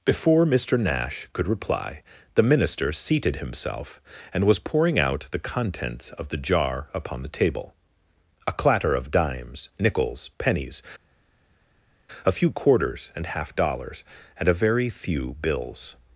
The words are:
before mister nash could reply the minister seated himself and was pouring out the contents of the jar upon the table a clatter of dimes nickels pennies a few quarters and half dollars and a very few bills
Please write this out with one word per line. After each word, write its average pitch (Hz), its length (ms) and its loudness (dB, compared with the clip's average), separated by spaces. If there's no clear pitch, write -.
before 160 440 6
mister 127 320 2
nash 69 520 -2
could - 160 -2
reply 78 560 -4
the 113 80 6
minister 107 520 2
seated 87 420 0
himself - 640 -8
and 95 140 2
was 104 120 6
pouring 156 400 0
out 69 320 0
the - 140 -4
contents 67 680 -4
of - 180 -8
the 80 80 -4
jar 69 560 0
upon 69 260 -6
the 65 80 -8
table 71 460 0
a - 40 -2
clatter 101 420 2
of 65 180 -2
dimes 62 560 -2
nickels 65 600 0
pennies 73 440 -2
a 95 80 4
few 170 180 2
quarters 98 640 2
and 80 120 -6
half - 280 -8
dollars 65 500 -2
and 87 100 2
a 90 60 4
very 113 340 2
few 65 540 -4
bills 67 540 -4